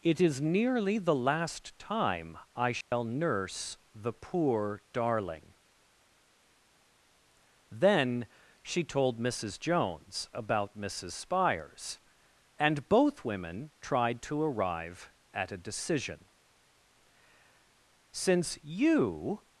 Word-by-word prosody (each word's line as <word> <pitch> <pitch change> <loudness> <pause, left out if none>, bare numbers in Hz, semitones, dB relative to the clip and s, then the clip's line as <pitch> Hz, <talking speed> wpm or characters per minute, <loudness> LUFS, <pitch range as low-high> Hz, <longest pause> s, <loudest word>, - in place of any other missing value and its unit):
It 165 -1 +3
is 160 -7 +4
nearly 205 +6 +3
the 175 -7 +3
last 145 +5 -1
time 80 -2 -2 0.2
I 125 +1 +2
shall 120 0 -2
nurse 115 - -2 0.2
the 110 +2 -5
poor 110 - 0
darling." 110 - -2 2.2
Then 125 - +4 0.4
she 175 - 0
told 130 -3 +1
Missus 115 -3 -3
Jones 150 - -1
about 110 -3 -1
Missus 95 -3 -6
Spires, 180 -1 -1 0.6
and 150 -2 +2
both 275 +7 +6
women 100 - -6
tried 120 -1 0
to 150 0 -2
arrive 90 - -2 0.2
at - - -2
a - - -7
decision. - - -3 1.9
"Since 175 -5 +2
you 275 - +2
125 Hz, 95 wpm, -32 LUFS, 105-170 Hz, 2.2 s, both